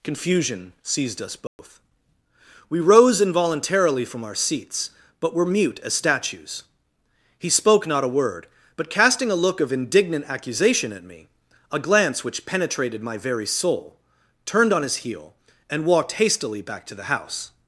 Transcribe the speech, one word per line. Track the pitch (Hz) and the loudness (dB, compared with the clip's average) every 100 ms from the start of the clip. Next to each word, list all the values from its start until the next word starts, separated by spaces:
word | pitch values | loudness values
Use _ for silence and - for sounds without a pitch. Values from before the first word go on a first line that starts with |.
Confusion | - 147 170 180 147 101 92 _ | -8 -6 0 0 0 -6 -12 _
seized | - - 127 101 | -6 -4 -4 -6
us | 98 | -12
both. | - - - - - _ _ _ _ _ _ - - _ | -12 -14 -18 -20 -20 _ _ _ _ _ _ -20 -20 _
We | 170 | 0
rose | 165 214 254 196 | 8 8 8 4
involuntarily | 196 170 170 151 - 190 175 131 | 2 2 0 0 -2 0 2 0
from | 113 123 | -4 -8
our | 110 | -10
seats, | 101 - 143 - - - _ _ _ | -4 -2 -4 -6 -8 -10 _ _ _
but | 165 | -4
were | 165 | 0
mute | 175 202 165 - | 0 2 0 -2
as | 110 | -6
statues. | - 165 135 - 90 76 - _ _ _ _ _ _ _ _ | -2 0 0 -2 -10 -14 -16 _ _ _ _ _ _ _ _
He | 170 | -2
spoke | - 214 214 160 | 2 6 4 4
not | 143 | 0
a | 131 | 0
word, | 135 127 85 - _ _ - | 0 0 -4 -16 _ _ -10
but | 156 | -4
casting | 196 233 - 247 | 4 4 4 0
a | 180 | 2
look | 185 185 | 0 0
of | 135 | -2
indignant | 131 120 180 185 156 143 | 0 4 4 4 -4 -4
accusation | 131 - 110 208 247 117 | -8 -6 0 2 2 -4
at | 98 | -10
me, | 87 82 82 _ _ _ _ | -16 -20 -20 _ _ _ _
a | 147 | -6
glance | 147 208 175 120 | 2 2 2 -2
which | 120 - - | -6 -8 -6
penetrated | 185 170 - 127 110 | -4 -4 -2 -4 -4
my | 117 110 | -8 -8
very | 127 120 104 | -4 -4 -4
soul, | - 180 127 - _ _ _ _ _ - | -2 -2 -2 -6 _ _ _ _ _ -2
turned | 202 226 | 2 4
on | 180 | 2
his | 139 - | 0 -6
heel, | 123 92 78 _ _ _ _ | -6 -10 -14 _ _ _ _
and | 151 | -4
walked | 160 170 - | 2 2 2
hastily | - 220 - 131 104 | 0 0 0 -4 -8
back | 98 98 - | -10 -12 -14
to | |
the | 101 98 | -14 -4
house. | 123 76 - - _ | -4 -4 -12 -12 _